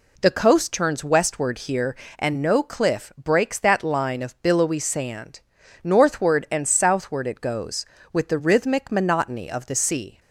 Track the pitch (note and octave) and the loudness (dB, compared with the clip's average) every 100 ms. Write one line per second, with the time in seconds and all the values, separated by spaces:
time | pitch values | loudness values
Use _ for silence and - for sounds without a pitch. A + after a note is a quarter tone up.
0 | _ _ F#3+ - A3 E4 - - E3 D3 | _ _ 0 4 4 4 2 -2 -2 -2
1 | D3 D#3 F3+ - C3 A#2+ - B2+ B2+ - | 2 2 2 -2 -4 -4 -4 -2 -2 -6
2 | - - D3+ C#3+ D3+ A#3 D4 - G3+ G#2 | -18 -6 -4 -2 2 0 0 -2 0 0
3 | - - D3 D#3+ A3 - G#3 G3 D#3+ C#3+ | -8 -12 0 0 0 0 2 2 0 -2
4 | C3+ B2+ B2+ _ E3+ F3 D#3+ D#3 - D3+ | -2 -4 -8 _ 2 2 2 0 -4 -4
5 | B2+ A2 A2+ - _ _ - - E3 G3 | -6 -8 -14 -20 _ _ -20 -12 0 4
6 | C#4+ - F3 D3+ - D#3 C#3+ - F#3 F#3+ | 4 2 0 0 0 -4 -2 2 2 0
7 | - C#3+ B2 A#2+ B2+ A2+ F#2 - - _ | -2 -6 -6 -6 -6 -6 -6 -10 -12 _
8 | - E3+ D#3+ D#3 D3+ A3 C4 C4+ - G3+ | -4 -4 -2 -2 2 2 2 -4 -2 -2
9 | F#3 E3+ - A#2+ F2+ B2 - C3 - D3+ | 0 0 -2 -8 -8 -10 -6 -4 -2 -4
10 | G2 _ _ | -6 _ _